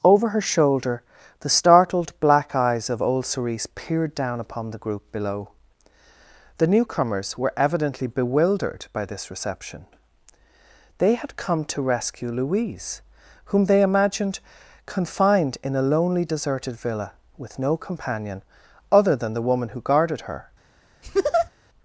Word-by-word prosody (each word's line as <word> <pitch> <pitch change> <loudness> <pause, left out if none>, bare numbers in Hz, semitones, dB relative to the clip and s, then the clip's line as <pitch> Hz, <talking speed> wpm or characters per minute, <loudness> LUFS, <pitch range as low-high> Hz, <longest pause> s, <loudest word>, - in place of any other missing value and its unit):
Over 205 +5 +7
her 215 0 0
shoulder 135 -9 +2 0.4
the 145 - -6
startled 175 +1 +6
black 145 -1 +4
eyes 120 -2 +1
of 120 -3 -2
old 130 0 0
Cerise 120 -4 -3
peered 160 -2 -4
down 125 -4 -3
upon 115 0 -8
the 110 - -11
group 105 -1 -7
below. 100 -2 -6 1.1
The 160 - +3
newcomers 135 - 0
were 130 +1 -1
evidently 145 -3 0
bewildered 140 - 0
by - - -4
this - - -10
reception. - - -8 1.1
They 230 - +4
had 285 +3 -10
come 165 -4 -2
to 145 - -4
rescue 120 -1 -2
Louise, 150 - -3 0.4
whom 200 -1 +3
they 200 0 +5
imagined 200 0 +2 0.5
confined 190 -5 +1
in 135 0 -3
a 130 - +1
lonely 170 +6 +2
deserted 140 -6 -4
villa 110 -4 -6 0.2
with - - -14
no 140 +4 +1
companion 105 - -7 0.5
other 200 -6 +7
than 115 -3 -5
the 115 +1 -3
woman 125 -2 0
who 125 -3 -10
guarded 155 +3 +2
her. - - -11
140 Hz, 135 wpm, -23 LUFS, 120-175 Hz, 1.1 s, Over